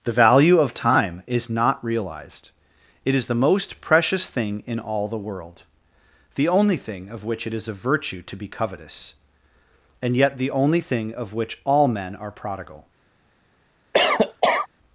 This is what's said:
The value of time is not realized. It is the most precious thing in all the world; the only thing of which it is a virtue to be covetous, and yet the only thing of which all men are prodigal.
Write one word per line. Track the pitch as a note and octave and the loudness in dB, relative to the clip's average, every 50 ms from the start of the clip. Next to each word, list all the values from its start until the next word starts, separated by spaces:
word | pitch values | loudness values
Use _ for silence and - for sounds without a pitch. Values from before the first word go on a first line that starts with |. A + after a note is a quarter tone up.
| _ | _
The | A#2+ | 0
value | A2 B2 A#2 A2+ B2 C#3 D3 E3+ F3+ | 4 6 6 8 8 8 8 6 6
of | E3+ D3 A#2+ - | 4 4 2 -2
time | - - A#2+ B2+ C#3+ A2 F2+ E2+ F2+ - | 0 2 2 4 4 2 0 -6 -10 -6
is | - B2 A#2+ - - | -4 -4 -4 -2 -2
not | A2+ A2+ A#2 B2+ C#3 - - | -2 0 0 0 0 -2 -4
realized. | A#2 A2+ A2+ G2+ E2+ D#2 D2 D2 E2+ - - - - _ _ _ _ _ _ _ _ _ _ _ | -4 -2 -2 -4 -6 -10 -12 -14 -14 -16 -16 -18 -18 _ _ _ _ _ _ _ _ _ _ _
It | C3+ C3+ | 0 0
is | C3+ A#2 | 0 0
the | - A#2+ | 0 0
most | A#2 B2+ D3 F#3 G3+ - - - _ | 2 4 4 4 2 0 -6 -10 _
precious | - - D#3 E3 E3 - F#3+ F3+ - - | 0 2 2 2 4 2 -2 -4 -4 -4
thing | - B2+ A2+ G#2 G#2 G#2 - | -4 -4 -4 -2 -4 -6 -6
in | - A#2 A2+ | -6 -6 -6
all | - G2+ A2 G#2 G#2 | -6 -6 -4 -4 -4
the | G#2 A2+ | -4 -6
world; | G#2+ G2 G#2 G2 F#2 E2 E2+ F2 - - _ _ _ _ _ _ _ _ _ _ _ _ _ _ | -6 -6 -8 -8 -10 -10 -14 -16 -20 -20 _ _ _ _ _ _ _ _ _ _ _ _ _ _
the | - C#3 | 0 0
only | E3 F3+ G3 G#3 G#3 F#3 | 2 4 4 4 4 2
thing | C3+ - - G2+ F#2 F#2 G2 | -2 -4 -8 -10 -10 -10 -12
of | A2+ G#2+ G2 | -12 -8 -6
which | A2+ A2+ A2 - | -6 -6 -4 -4
it | A2+ A2+ | -6 -4
is | A2 G#2 | -4 -4
a | A2+ G#2 | -6 -8
virtue | F#2+ G2 B2 D3 D3+ - - F#2+ F2+ | -4 -2 0 0 0 -2 -6 -10 -10
to | F2 - - | -12 -12 -10
be | F#2+ G#2 | -10 -12
covetous, | F#2+ - - A2+ G#2+ F#2 F2 D#2+ D2+ - - - - - _ _ _ _ _ _ _ _ _ _ _ _ _ _ _ _ _ | -12 -4 -4 -4 -4 -4 -12 -14 -14 -12 -12 -14 -14 -16 _ _ _ _ _ _ _ _ _ _ _ _ _ _ _ _ _
and | B2+ B2 B2 | -2 0 2
yet | B2 C3+ C#3 C3+ | 4 2 2 2
the | B2 C3 C#3 | -2 -4 -2
only | - C3+ C#3 D3 E3 F3 | 0 2 2 2 2 0
thing | E3 - C3 A#2 A2 A2 A2 | 0 0 -2 -2 -2 -6 -6
of | A#2 A#2+ F#2+ G#2 | -8 -10 -6 -4
which | A2+ A2+ A2 - - _ | -4 -4 -4 -6 -6 _
all | C#3 C#3 D3 D3 | 2 4 4 4
men | C3 A2+ G2+ F#2+ F2+ G2+ | 4 2 -2 -4 -8 -10
are | - G#2 G#2 | -10 -12 -12
prodigal. | - - - G#2+ G2 F#2+ F2+ D#2+ D#2 D2+ - _ _ _ _ _ _ _ _ _ _ _ _ _ _ _ _ _ _ _ _ _ - - - - - - - - - _ - - - C6+ C6+ - _ _ _ _ | -12 -8 -8 -8 -8 -8 -10 -14 -16 -20 -20 _ _ _ _ _ _ _ _ _ _ _ _ _ _ _ _ _ _ _ _ _ 2 2 2 2 2 0 0 -2 2 _ 2 2 2 0 -2 -6 _ _ _ _